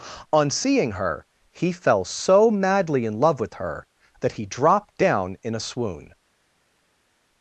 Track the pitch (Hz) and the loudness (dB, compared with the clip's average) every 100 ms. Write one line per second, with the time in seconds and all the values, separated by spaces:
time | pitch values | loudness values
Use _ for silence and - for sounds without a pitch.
0 | - - - 156 147 - 262 269 139 95 | -18 -18 0 2 2 -2 0 0 0 -2
1 | 92 78 _ _ _ - 170 170 143 104 | -4 -6 _ _ _ -4 -4 0 2 2
2 | 90 - - 196 226 208 190 196 165 135 | 0 -4 4 6 6 2 0 0 0 -2
3 | 113 107 151 139 104 - 90 73 - _ | -2 2 0 2 -6 -6 -8 -8 -14 _
4 | _ _ 127 - 101 - 151 202 - - | _ _ -6 -4 -10 0 2 2 -2 0
5 | 185 117 92 95 117 110 - - 117 78 | 0 2 -2 -8 -8 -8 -8 -6 -6 -8
6 | - _ _ _ _ _ _ _ _ _ | -16 _ _ _ _ _ _ _ _ _
7 | _ _ _ _ | _ _ _ _